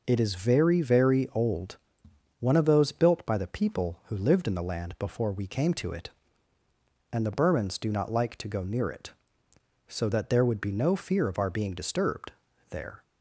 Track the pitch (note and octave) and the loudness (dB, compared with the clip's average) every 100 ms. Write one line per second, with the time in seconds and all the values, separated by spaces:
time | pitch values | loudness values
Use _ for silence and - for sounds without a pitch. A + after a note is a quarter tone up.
0 | - A#2+ A2 F#2 G#2+ B2+ E3 F3 C3 B2 | 2 2 2 0 2 4 4 2 4 4
1 | C3 C3 B2+ A2 A#2 F2 F#2+ - _ _ | 6 4 0 0 0 -2 -6 -14 _ _
2 | - _ _ _ A#2+ D#3+ D#3 D3+ C#3+ - | -20 _ _ _ 2 4 6 4 4 4
3 | F3 E3+ - G#2+ F2+ - G#3 G#3+ F2 F2 | 4 4 0 -2 -2 -2 -2 0 -4 -6
4 | _ G2+ G#2 F#3 C#3 F2+ F2 E2+ E2+ - | _ -2 2 2 2 -4 -4 -6 -6 -6
5 | G2 - A2 F#2+ F#2+ - D#3 E3+ F2 E2 | -8 -4 -4 -4 -6 -2 -2 -2 -6 -8
6 | - _ _ _ _ _ _ _ _ _ | -12 _ _ _ _ _ _ _ _ _
7 | _ A#2 A2 G2+ E3 D#3 G2 - A2 G2+ | _ -4 -2 2 2 2 -2 -4 -4 -2
8 | - A2+ A#2+ - G#2 G2+ F#2 A#2 F#2+ - | -2 -2 -2 -6 -8 -6 -4 -4 -4 -6
9 | - _ _ _ _ _ _ _ _ - | -18 _ _ _ _ _ _ _ _ -4
10 | A2 A2 G2 B2 B2 G#2+ G2+ G2 D3 F#3+ | -2 -2 0 2 2 0 -4 -2 -2 -2
11 | - G3 A#2 F#2 G2 G2 G#2 F2 E2+ - | -2 -2 0 -2 -2 -2 -6 -6 -6 -2
12 | F3 - - _ _ _ _ D#2 - - | -2 -4 -14 _ _ _ _ -10 -10 -16
13 | _ _ | _ _